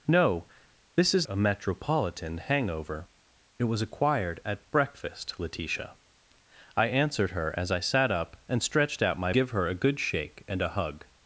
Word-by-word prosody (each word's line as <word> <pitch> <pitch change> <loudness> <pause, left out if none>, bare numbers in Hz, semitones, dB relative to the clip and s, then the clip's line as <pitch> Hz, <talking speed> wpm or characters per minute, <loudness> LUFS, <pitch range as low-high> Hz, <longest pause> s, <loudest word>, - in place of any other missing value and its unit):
"No, 155 - +5 0.5
this 175 +1 +6
is 185 -4 +4
a 95 - -4
metropolitan 100 - 0
hangover. 85 - -2 0.5
It 120 - 0
was 115 -1 0
acquired 110 - 0
at 105 0 -5
breakfast, 140 -1 -1
Letitia," - - -4 0.8
I 110 - +5
answered 130 -8 +2
her 80 -3 -3
as 90 +2 -2
I 90 - +2
sat 130 +9 +3
up 85 -1 -2
and 120 -3 +1
stretched 145 -1 +2
out - - +2
my 90 0 0
give 130 0 +4
her 95 -6 0
a 90 - -1
good 140 +8 +2
shake - - -2
and - - -3
a - - +1
hug. 75 0 -4
105 Hz, 165 wpm, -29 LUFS, 90-140 Hz, 0.8 s, this